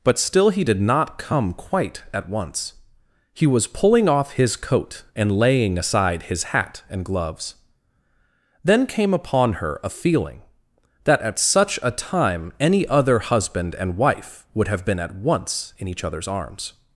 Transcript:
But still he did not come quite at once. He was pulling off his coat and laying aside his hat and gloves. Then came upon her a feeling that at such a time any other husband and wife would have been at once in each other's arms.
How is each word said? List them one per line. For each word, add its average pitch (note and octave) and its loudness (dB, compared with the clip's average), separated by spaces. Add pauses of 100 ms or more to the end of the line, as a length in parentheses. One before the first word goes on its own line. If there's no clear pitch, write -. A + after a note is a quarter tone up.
But B2 2
still F#3+ 4
he F#3+ 0
did G#2+ 2
not B2+ 0
come A#2 -2
quite - -4 (100)
at G2+ -6
once. F#2 -6 (600)
He D#3 2
was B2 2
pulling G#3+ 4
off C#3+ 0
his B2+ 2
coat - -4 (120)
and G#2 2
laying A2 2
aside F2 0
his F2 -4
hat - -4
and F#2+ -6
gloves. E2+ -6 (1080)
Then A#3 4
came G3+ 0
upon C3 2
her D2+ -4
a G2 -4
feeling F#2 -2 (600)
that - 4
at G#2+ -4
such - 2
a B2 0
time F2+ -2
any F3+ 2
other C3 4
husband F#2 -2
and F2+ -4
wife - -2
would G#2+ 0
have F#2+ -4
been F#2+ -2
at E2+ -6
once A2 -4
in G2 -8
each F2+ -6
other's D#2+ -6
arms. G2 -8 (220)